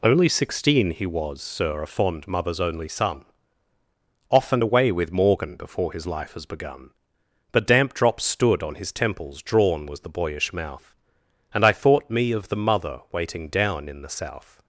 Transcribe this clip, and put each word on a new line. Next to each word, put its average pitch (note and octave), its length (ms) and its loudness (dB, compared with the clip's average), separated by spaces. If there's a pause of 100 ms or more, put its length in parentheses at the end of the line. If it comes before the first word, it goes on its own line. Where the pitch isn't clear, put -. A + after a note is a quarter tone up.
Only D3+ 260 4
sixteen C3+ 640 0
he F#2+ 140 -6
was, D#2 380 -6
sir D2+ 400 -4
a D2+ 40 -8
fond E2+ 400 -2
mother's F2 320 -4
only D#2+ 280 -4
son D#2+ 360 -4 (1080)
Off C3+ 200 6
and B2 120 4
away A#2 320 4
with E2+ 180 -2
Morgan F#2 460 2
before E2+ 340 -6
his D#2+ 160 -8
life D#2 280 -8
has E2 100 -12
begun! C2+ 460 -14 (600)
But A2+ 160 0
damp B2+ 260 4
drops - 300 2
stood G#2+ 400 2
on D2+ 120 -8
his - 180 -10
temples D#2 480 -4
drawn F2+ 440 2
was D2 140 -10
the - 80 -18
boyish D#2 460 -6
mouth; D#2 400 -10 (600)
And G#2+ 120 2
I G#2+ 80 8
thought C#3+ 360 4
me A#2 220 0
of G#2+ 160 -4
the - 80 -4
mother G2+ 440 -2 (120)
waiting E2 380 -6
down F2 400 -2
in C#2+ 120 -14
the C#2+ 60 -14
South. - 500 -12 (100)